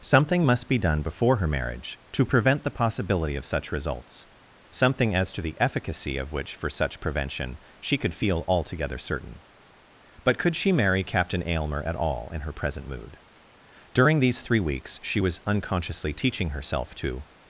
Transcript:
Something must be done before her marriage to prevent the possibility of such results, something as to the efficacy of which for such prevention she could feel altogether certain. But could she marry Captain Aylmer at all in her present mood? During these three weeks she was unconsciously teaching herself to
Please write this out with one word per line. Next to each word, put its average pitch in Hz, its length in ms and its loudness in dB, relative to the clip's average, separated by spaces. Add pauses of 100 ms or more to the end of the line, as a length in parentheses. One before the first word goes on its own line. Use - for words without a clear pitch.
Something 151 440 4
must 123 240 4
be 131 80 4
done 78 240 2
before 117 360 2
her 92 100 0
marriage 62 520 -4 (140)
to 131 140 2
prevent 131 380 2
the - 120 -4
possibility 92 580 0
of 67 120 -6
such - 260 -2
results, 69 540 -6 (420)
something 127 460 2
as - 180 2
to - 80 -4
the 80 180 -4
efficacy 78 600 -2
of 67 140 -6
which 71 220 -4
for 76 140 -4
such - 320 -2
prevention 71 560 -4 (240)
she - 160 0
could 92 160 -2
feel 92 340 0
altogether 78 520 -2
certain. - 400 -6 (840)
But - 140 4
could 170 180 0
she - 160 0
marry 98 320 4
Captain 90 460 0
Aylmer 76 340 0
at 82 120 -2
all 67 400 -2
in 76 60 -4
her 71 120 -6
present 71 340 -4
mood? 60 300 -10 (760)
During 147 240 6
these 127 240 2
three 113 180 2
weeks 73 420 -2
she - 160 -2
was 92 300 2
unconsciously 92 640 -2
teaching 107 380 -2
herself 67 460 -4
to 65 280 -6 (260)